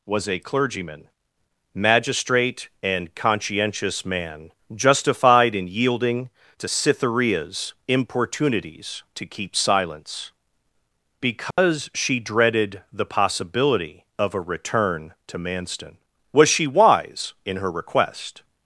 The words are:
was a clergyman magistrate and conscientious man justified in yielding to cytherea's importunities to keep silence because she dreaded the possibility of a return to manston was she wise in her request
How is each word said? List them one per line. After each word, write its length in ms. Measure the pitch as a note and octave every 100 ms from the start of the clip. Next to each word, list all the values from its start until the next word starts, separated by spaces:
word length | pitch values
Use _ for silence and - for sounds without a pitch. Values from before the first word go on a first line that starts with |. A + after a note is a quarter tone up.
was 220 | - G#2 G2
a 120 | F#2
clergyman 640 | - C#3 C#3 G2 E2+ D2 - _ _ _ _ _ _
magistrate 960 | F#2+ G#2+ A2+ B2+ B2 - B2 B2 B2 - _
and 320 | G2 F#2 F2
conscientious 880 | - A2+ G#2 - G2+ G#2+ - G2 -
man 460 | F#2+ F#2 E2 D#2 D#2+ _ _
justified 800 | G#2+ C3+ C#3 - - C3 B2 A#2+
in 120 | G#2 F2+
yielding 640 | G2+ B2 A#2+ A#2+ A#2+ B2 _ _ _
to 100 | A2
cytherea's 1080 | - D#3 C3+ B2+ A#2 A#2+ G2+ F2 F#2+ - _ -
importunities 1160 | B2+ B2 B2 A2+ - D3 G#2+ D#2+ D#2+ - - _
to 120 | - G2
keep 300 | - F#2+ -
silence 760 | - G2 F2 D2+ - - - _ _ _ _ _ _ _ _ _
because 680 | B2+ A2+ - - F#3 D3+ -
she 240 | - - B2+
dreaded 640 | G#2+ G#2+ A#2 A2+ G#2 G2 _
the 120 | G2+
possibility 1000 | G#2 - G2 - F2 A#2 C#3+ A2 D#2+ D2+ _ -
of 160 | G2+
a 60 | G2
return 720 | F2 F2 - A#2 G2+ E2 D#2 _ -
to 120 | F#2
manston 560 | F2 F2+ F2 - D#2+ E2+ _ _ _
was 160 | C3+ D3+
she 180 | - D3+
wise 680 | D3 G#3+ G2 - D#2+ - _
in 120 | G2+ F#2+
her 140 | F#2+
request 720 | E2+ - C3+ G2 - - - _ _